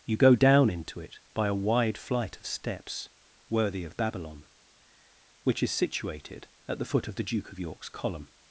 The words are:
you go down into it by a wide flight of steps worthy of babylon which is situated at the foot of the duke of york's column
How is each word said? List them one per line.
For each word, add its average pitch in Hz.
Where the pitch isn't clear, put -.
you 107
go 131
down 135
into 85
it 78
by 107
a 101
wide 110
flight 120
of -
steps -
worthy 104
of -
babylon 80
which -
is -
situated -
at -
the 123
foot -
of 104
the 110
duke 101
of 92
york's 82
column 82